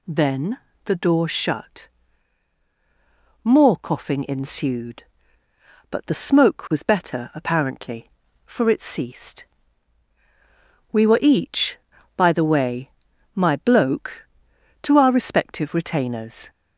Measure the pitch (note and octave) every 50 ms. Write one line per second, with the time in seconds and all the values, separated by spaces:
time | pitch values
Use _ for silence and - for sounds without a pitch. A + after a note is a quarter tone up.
0 | _ - D3+ D3+ D3+ C#3 C3+ C3+ C#3+ F#3+ B3+ - _ _ _ _ _ - F#3+ F3
1 | - F3 E3 E3 E3 D#3 - - - D#3 D3+ A2 - _ _ - - _ _ _
2 | _ _ _ _ _ _ _ _ _ _ _ _ _ _ _ _ _ _ _ _
3 | _ _ _ _ _ _ _ _ _ A3 B3+ D4+ D4 B3+ F3+ - - - D#3+ -
4 | - - C#3+ C#3 C#3 - C#3 C3+ - - - - - C3+ B2 A#2+ A#2 A#2+ - -
5 | _ _ _ _ _ _ _ _ _ _ _ _ _ _ - _ _ _ - -
6 | _ - D#3 - - - C4+ C#4+ C#4 G3+ - - - - D#3+ C#3+ - - G#3+ F3+
7 | - - - B2 B2 - - D#3 _ - E3 E3 C#3+ C3+ B2 - - - A#2 A#2
8 | - _ _ _ _ _ _ _ _ _ - - A#3+ A3 A3 - - - - -
9 | C3 A#2+ - - - - - - - _ _ _ _ _ _ _ _ _ _ _
10 | _ _ _ _ _ _ _ _ _ _ _ _ _ _ _ _ _ _ - G#3+
11 | A3 G#3+ A3 - - D4 C#4 F#3 - _ - - - - - _ _ _ _ _
12 | _ _ _ - F#3 F3 D#3+ F3 D#3+ D#3 D#3 C#3+ C3 B2 B2 B2 C3+ _ _ _
13 | _ _ _ _ _ _ _ F#3+ F#3 E3 C#3+ - _ A#3+ B3 A3+ C#3+ C3 C#3 -
14 | _ - - - - _ _ _ _ _ _ _ _ _ _ _ - - C#4+ D4
15 | C4+ B3+ B3 B3+ - - - F3 - - - - D#3 D3 - E3+ - - - D3+
16 | B2+ B2 A#2+ A2+ A2 A#2 - - - - _ _ _ _ _